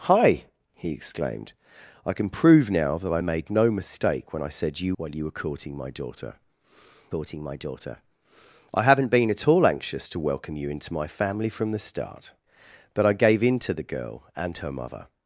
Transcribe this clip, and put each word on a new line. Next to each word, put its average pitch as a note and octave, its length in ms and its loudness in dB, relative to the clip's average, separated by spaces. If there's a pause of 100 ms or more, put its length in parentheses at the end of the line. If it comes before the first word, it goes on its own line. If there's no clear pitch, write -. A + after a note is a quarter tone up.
"Hi!" F3 400 4 (280)
he - 160 -8
exclaimed, A#1+ 640 -6 (540)
"I F2+ 60 -2
can G2+ 180 -2
prove D#3 400 8
now D#2 260 2
that F2+ 160 -2
I E2 80 2
made E2 300 -2
no A2 200 4
mistake F#2 640 -2
when D#2 100 -6
I D2 60 -4
said D2+ 320 -4
you F#2 180 -2
while D2+ 180 -10
you D#2 80 -6
were D2+ 160 -8
courting C#2+ 380 -8
my C2 120 -10
daughter A#1+ 460 -12 (720)
courting D2+ 360 -8
my C#2+ 120 -8
daughter. C2+ 420 -12 (720)
I G#2+ 120 0
have C3+ 140 8
n't C3+ 120 0
been A#2+ 200 4
at - 160 0
all D#3+ 200 6
anxious C#2+ 420 -2
to D#2 200 -4
welcome C#2+ 280 -4
you C#2+ 140 -6
into D2+ 240 -6
my D#2 140 -4
family G#2+ 420 -4
from A2 220 -4
the G#2+ 60 -4
start. - 540 -8 (600)
But G#2 120 2
I G#2 60 6
gave G#2+ 320 4
in B2 160 2
to - 140 -2
the D#2 80 -6
girl A#1+ 420 -10 (100)
and E2+ 220 -6
her D2+ 160 -8
mother. B1 360 -10 (180)